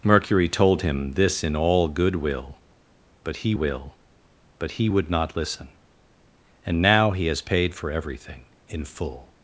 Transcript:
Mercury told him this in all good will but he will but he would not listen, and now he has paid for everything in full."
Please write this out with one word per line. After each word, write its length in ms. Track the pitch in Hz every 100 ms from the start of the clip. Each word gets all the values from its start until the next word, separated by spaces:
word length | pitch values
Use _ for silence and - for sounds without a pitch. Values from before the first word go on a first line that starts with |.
Mercury 460 | 104 104 - 98 87
told 320 | - 98 90
him 320 | 85 69 69
this 300 | 67 95 -
in 120 | 80
all 320 | 76 82 90 82
good 280 | 76 90
will 460 | 90 73 65 67 71 _ _ _ _ _ _
but 140 | 80 -
he 160 | 113
will 460 | 107 76 64 69 - _ _ _ _ _ _
but 140 | 80
he 160 | - 110
would 220 | 98 80
not 260 | 82 80
listen, 340 | 82 78 - 69 _ _ _ _ _ _ _ _ _
and 160 | - 85
now 300 | 95 107 110
he 160 | 92 82
has 140 | 73
paid 340 | - 90 90
for 160 | 85 80
everything 540 | 80 76 65 - - - _ _
in 180 | 82
full." 480 | 71 - 78 62 - _